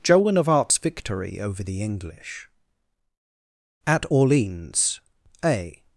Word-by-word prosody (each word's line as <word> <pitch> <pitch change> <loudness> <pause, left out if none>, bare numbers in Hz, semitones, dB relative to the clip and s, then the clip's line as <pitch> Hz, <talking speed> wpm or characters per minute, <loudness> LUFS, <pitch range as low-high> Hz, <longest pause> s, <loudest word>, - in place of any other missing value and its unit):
JOAN 195 +4 +5
OF 170 -3 +2
ARC'S 150 -3 +5
VICTORY 105 - -6
OVER 100 -1 -7
THE 95 0 -7
ENGLISH 95 -6 -10 1.4
AT 155 +1 +2
ORLEANS, 130 - +2 0.4
A. 105 - -2
105 Hz, 100 wpm, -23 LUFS, 95-155 Hz, 1.4 s, JOAN